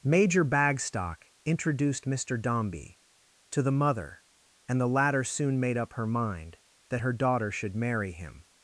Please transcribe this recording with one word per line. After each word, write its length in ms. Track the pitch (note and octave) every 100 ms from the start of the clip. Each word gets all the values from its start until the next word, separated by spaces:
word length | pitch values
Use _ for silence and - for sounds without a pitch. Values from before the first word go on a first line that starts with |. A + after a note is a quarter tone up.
Major 400 | C3+ E3+ G3+ F3+
Bagstock 800 | D3 C#3+ C#3+ C#3 - A2 F2 E2 - _
introduced 600 | - D3+ E3 C3+ C#3+ C3+ C3
Mister 280 | C3+ -
Dombey 640 | B2 B2 A#2 G#2+ E2+ - - _ _ _ _ _
to 100 | -
the 100 | C3+
mother, 520 | C#3 C#3+ A#2 D2 - _ _ _ _ -
and 140 | B2+
the 80 | B2
latter 340 | C3 C#3+ C3+
soon 360 | B2+ - C#3+ C3
made 180 | B2 A#2+
up 160 | A#2
her 140 | - A2
mind 500 | A#2 A2+ F2 D#2+ - _ _ _
that 120 | B2
her 120 | B2
daughter 400 | A#2 C3 B2 G#2+
should 240 | - G#2+ G2+
marry 360 | A#2+ A#2 G2
him. 340 | E2 D#2+ C2+ - _